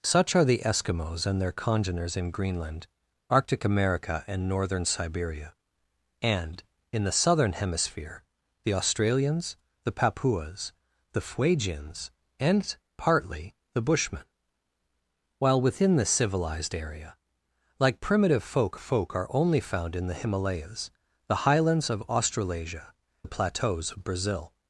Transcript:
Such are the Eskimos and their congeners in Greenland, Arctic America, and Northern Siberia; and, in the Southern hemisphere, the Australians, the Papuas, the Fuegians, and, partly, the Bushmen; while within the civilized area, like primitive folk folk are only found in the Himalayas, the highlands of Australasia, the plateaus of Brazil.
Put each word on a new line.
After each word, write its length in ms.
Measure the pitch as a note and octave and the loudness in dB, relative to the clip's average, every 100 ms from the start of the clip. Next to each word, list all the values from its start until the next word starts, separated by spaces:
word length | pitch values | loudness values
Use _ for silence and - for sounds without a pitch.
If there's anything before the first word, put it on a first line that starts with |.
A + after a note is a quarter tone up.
Such 320 | - F3 F3+ | 4 2 4
are 100 | F#3 | 4
the 160 | C#3 B2 | 4 4
Eskimos 640 | A2+ G#2+ - E2+ D#2+ E2 G2 | 2 0 0 -2 -2 -2 0
and 120 | G2 | 0
their 120 | F#2 | 0
congeners 640 | - - A2 F#2 F2 E2+ F#2+ | -2 0 2 0 -2 -2 -2
in 140 | F2 | -4
Greenland, 560 | E2+ F#2+ F2+ D#2+ D#2+ - _ _ _ _ | -2 -2 -2 -4 -8 -12 _ _ _ _
Arctic 340 | C3 - C#3 | 0 2 0
America, 600 | G#2 G2+ G2 F2 - D#2+ | 2 4 4 0 -2 -4
and 240 | - G2 F#2 | -2 -2 0
Northern 340 | F#2+ F#2+ F#2 | 0 0 0
Siberia; 720 | E2+ - E2+ E2+ E2+ D2+ D2+ _ _ _ _ _ _ _ | -2 -2 -4 -2 -4 -6 -12 _ _ _ _ _ _ _
and, 400 | A#2 G2 E2 E2+ _ _ _ | 0 0 -2 -10 _ _ _
in 120 | A2+ | -2
the 80 | G2+ | 0
Southern 420 | - E3+ E3 A2+ | 2 4 4 2
hemisphere, 720 | E2 G2 E2 - - D#2 - _ _ _ _ | 2 -2 -2 -4 -6 -12 -14 _ _ _ _
the 100 | - | 0
Australians, 840 | F#2+ - - A2 C3 C#3 E3 - - _ _ | 0 0 0 2 2 2 0 -4 -12 _ _
the 80 | - | -6
Papuas, 800 | - A#2 - C3+ F#2+ D#2 F#2+ - _ _ _ _ | 0 0 2 0 0 -4 -10 -12 _ _ _ _
the 100 | A2 | -6
Fuegians, 880 | - - C#3+ E3+ G2+ D2+ D2+ - - _ _ _ | -4 -2 2 2 0 -6 -10 -12 -14 _ _ _
and, 380 | C#3 G3+ - - _ - | 2 2 0 -10 _ -2
partly, 560 | - D#3+ F2 D#2 E2 _ _ | 2 2 0 -10 -12 _ _
the 60 | B2+ | -2
Bushmen; 440 | A2+ D#3+ - E2+ - _ _ _ _ _ _ _ _ _ _ _ | 2 0 0 -6 -12 _ _ _ _ _ _ _ _ _ _ _
while 240 | C3+ C3 | 4 4
within 360 | B2+ - F#3+ E3 | 2 4 4 4
the 80 | |
civilized 680 | G#2 - A2+ F#2+ E2 E2 D#2+ | 4 2 2 0 -2 -4 -4
area, 420 | E2 D#2 D2+ D#2 - _ _ _ _ _ _ | -6 -8 -10 -14 -20 _ _ _ _ _ _
like 240 | C3 - | 0 2
primitive 420 | - G#3 G3 B2+ | 0 4 4 4
folk 360 | - C#3+ G#2 - | 2 0 0 -2
folk 380 | - A#2+ F2 F#2 | -2 -2 0 -4
are 120 | F#2 | -2
only 280 | C3 F3 D3+ | 0 2 2
found 360 | - F#2 E2+ F2 | 0 -4 -4 -4
in 100 | F2+ | -4
the 80 | |
Himalayas, 800 | E2+ A2+ G2 F#2+ F2+ D#2+ A2+ - _ _ _ _ | -4 -2 0 -2 -4 -8 -12 -12 _ _ _ _
the 200 | A2 C#3 | 0 2
highlands 400 | D3 D#3+ E3 D3 | 4 4 2 0
of 120 | G#2+ - | -4 -2
Australasia, 840 | A#2 A2+ - F#2 E2+ E2 E2 - _ _ _ | -2 0 -2 -4 -4 -6 -12 -16 _ _ _
the 100 | - | -12
plateaus 600 | - F#2 - A#2+ E2+ D#2+ | -4 -4 -2 -2 -2 -6
of 100 | - | -8
Brazil. 500 | - F2+ F#2+ G2 E2 _ | -6 -2 -2 -4 -8 _